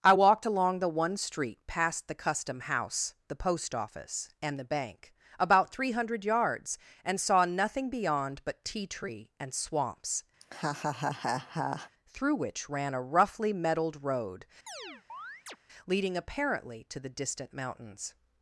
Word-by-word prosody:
I 190 - +12
walked 200 +4 +9
along 185 -4 +3
the 185 - +2
one 165 +3 +1
street 135 - -3
past 165 -1 +1
the 155 - -6
custom 145 -5 -2
house, - - 0
the - - -7
post 175 -3 -1
office, - - -5
and 145 -2 -3
the 135 - -8
bank, 135 -4 -5 0.3
about 190 +1 +7
three 265 -1 0
hundred 235 -3 -1
yards 225 +2 +2 0.2
and 185 +2 0
saw 185 -3 +7
nothing 210 +9 0
beyond 145 - -1
but - - -6
tea 210 -3 -4
tree 110 - -9
and 135 -2 -8
swamps, - - -1 1.8
through 285 +2 +1
which 205 - -4
ran 140 -1 -2
a 130 - -1
roughly 195 - +4
metalled 160 -4 0
road, 125 -9 -3 1.4
leading 185 -1 +1
apparently 170 - -3
to 145 - -8
the 135 0 -9
distant 135 0 -5
mountains. 120 -6 -8
170 Hz, 135 wpm, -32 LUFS, 140-200 Hz, 1.8 s, I